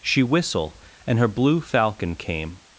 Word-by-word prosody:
She 135 - +3
whistle 135 - 0 0.3
and 120 -2 +1
her 120 - +5
blue 135 +9 +2
falcon 105 - -1
came. 80 +2 -7
110 Hz, 150 wpm, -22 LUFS, 85-135 Hz, 0.3 s, her